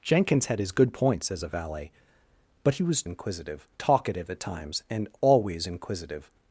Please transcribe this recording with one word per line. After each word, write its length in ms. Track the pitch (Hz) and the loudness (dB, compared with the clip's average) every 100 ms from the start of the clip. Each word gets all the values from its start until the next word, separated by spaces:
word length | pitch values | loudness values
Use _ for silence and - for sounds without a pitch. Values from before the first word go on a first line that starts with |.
Jenkins 460 | - 160 196 143 - | 4 2 4 2 2
had 100 | 110 | -2
his 140 | 95 | -2
good 220 | - 123 | 4 4
points 380 | - 135 101 - | 4 0 2 -4
as 120 | 90 | -6
a 40 | 82 | -6
valet, 440 | 85 82 76 73 _ _ _ _ _ _ _ | -6 -6 -10 -12 _ _ _ _ _ _ _
but 120 | 143 | 0
he 80 | 139 | 0
was 200 | 175 147 | 0 0
inquisitive 640 | - 85 - 85 76 76 _ - | -4 -8 -8 -8 -8 -12 _ -4
talkative 520 | - 139 - 90 85 | 2 4 2 -6 -8
at 100 | 90 | -8
times 420 | - 90 76 - _ | -8 -8 -8 -10 _
and 200 | 110 104 _ | -6 -6 _
always 460 | 135 135 101 85 87 | 6 6 4 -6 -8
inquisitive. 640 | 87 - 92 82 76 - _ _ | -8 -8 -8 -8 -12 -12 _ _